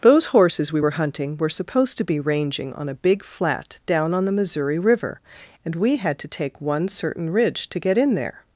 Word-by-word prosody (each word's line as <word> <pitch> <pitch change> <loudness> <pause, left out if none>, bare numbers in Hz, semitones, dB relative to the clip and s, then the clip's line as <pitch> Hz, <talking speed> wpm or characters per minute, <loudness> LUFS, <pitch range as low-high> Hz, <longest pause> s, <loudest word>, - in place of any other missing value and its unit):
Those 280 +8 +8
horses 160 -4 +4
we 155 - +2
were 150 +1 +1
hunting 150 -1 -3
were 155 0 0
supposed 245 - 0
to 225 - -1
be 165 -4 -1
ranging 145 -2 -2
on 145 - -7
a 135 - -6
big 190 +7 +2
flat 165 -5 -4
down 160 -1 +1
on 185 +1 +1
the 195 - 0
Missouri 160 -7 -1
River 225 +6 +1 0.4
and 165 0 -4
we 230 - +2
had 150 - -2
to - - -10
take 145 -2 -7
one 150 +4 -1
certain 170 -4 -4
ridge 230 +5 +1
to 180 - -4
get 190 +3 +1
in 270 +3 +4
there. - - -4
165 Hz, 215 wpm, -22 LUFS, 150-195 Hz, 0.4 s, Those